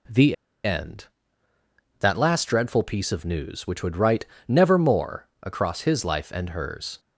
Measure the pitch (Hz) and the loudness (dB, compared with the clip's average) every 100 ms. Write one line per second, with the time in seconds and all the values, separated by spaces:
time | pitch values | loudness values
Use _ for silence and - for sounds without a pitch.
0 | - 113 139 151 _ _ 104 82 78 98 | 0 4 4 4 _ _ -4 -2 -6 -14
1 | - _ _ _ _ _ _ _ _ _ | -18 _ _ _ _ _ _ _ _ _
2 | 101 90 156 170 - 113 120 117 - 101 | 0 2 0 0 0 0 2 -2 -2 -4
3 | - 92 85 82 67 - - 90 90 85 | -4 -4 -4 -4 -6 -10 -8 -4 -4 0
4 | 110 113 - - - 123 180 185 156 95 | 2 2 -4 -16 0 4 6 4 4 2
5 | - - _ _ - - 90 - - 147 | 0 -10 _ _ -12 -4 -4 -2 -2 0
6 | 90 76 - 92 90 82 69 - - - | 0 -4 -4 -8 -6 -6 -8 -8 -14 -16
7 | _ | _